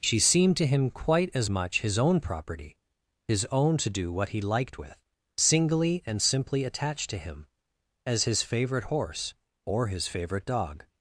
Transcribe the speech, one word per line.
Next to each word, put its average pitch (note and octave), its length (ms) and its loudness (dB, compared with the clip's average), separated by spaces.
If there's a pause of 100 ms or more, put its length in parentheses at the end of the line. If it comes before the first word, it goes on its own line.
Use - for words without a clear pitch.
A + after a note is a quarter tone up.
She - 160 0
seemed F3+ 400 6
to D#3+ 100 2
him C3+ 220 4
quite E3+ 440 0
as A2 180 0
much F#2 320 0
his G#2 180 0
own E3 220 4
property, D#2+ 560 -8 (500)
his G#2+ 240 0
own D3 280 2
to A2 120 -2
do F#2 200 -2
what F#2+ 180 -2
he A2 120 -4
liked A2 380 -2
with, - 240 -16 (380)
singly E3 680 2
and G#2+ 160 -2
simply C3+ 440 0
attached D3 460 -6
to G2 80 -6
him, D#2 280 -10 (580)
as A#2 200 0
his A2+ 180 0
favourite B2 420 -2
horse A#2 500 -4 (300)
or A2 240 0
his F2+ 180 -4
favourite F2+ 380 -4
dog. F2 420 -4 (140)